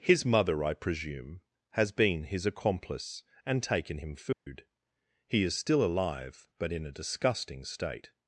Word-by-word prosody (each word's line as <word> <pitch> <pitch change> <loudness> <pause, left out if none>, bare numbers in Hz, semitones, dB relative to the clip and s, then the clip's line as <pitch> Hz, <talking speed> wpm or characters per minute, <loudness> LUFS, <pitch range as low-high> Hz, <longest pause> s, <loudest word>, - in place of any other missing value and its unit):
His 180 -5 +7
mother, 105 -10 +4
I 75 0 +1
presume, 75 -2 -5 0.3
has 110 -2 +3
been 100 -7 +4
his 95 +3 -3
accomplice 100 -3 -2 0.2
and 130 -1 +1
taken 75 - -1
him 75 -1 -9
food. 70 -1 -7 0.6
He 105 - +4
is 85 -2 +1
still 155 -2 +4
alive 85 -8 -1
but 85 - -2
in 80 -3 -4
a 70 - -11
disgusting 65 0 -1
state." - - -6
85 Hz, 150 wpm, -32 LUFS, 75-105 Hz, 0.6 s, His